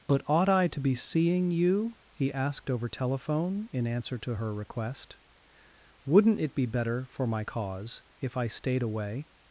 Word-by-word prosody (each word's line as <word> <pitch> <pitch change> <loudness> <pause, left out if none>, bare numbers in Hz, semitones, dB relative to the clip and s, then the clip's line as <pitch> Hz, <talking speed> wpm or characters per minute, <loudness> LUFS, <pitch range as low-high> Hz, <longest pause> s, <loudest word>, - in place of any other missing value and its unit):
"But 140 -1 +3
ought 165 +6 +4
I 190 -2 +6
to 150 - -7
be 135 -2 +2
seeing 170 +7 +3
you?" 190 +7 +2 0.2
he 135 -2 -1
asked 135 +1 -3
over 120 -1 -2
telephone 155 - -2
in 120 - -1
answer 120 +2 -3
to 120 +1 -5
her 110 -1 -4
request. 110 +4 -7 0.9
"Wouldn't 205 +9 +7
it 155 - -2
be 135 - +2
better 120 +1 -2
for 130 -1 -3
my 110 -1 -1
cause 105 0 -5 0.2
if 130 -1 -5
I 125 -2 0
stayed 130 +3 -1
away?" 110 +5 -4
130 Hz, 170 wpm, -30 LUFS, 115-165 Hz, 0.9 s, Wouldn't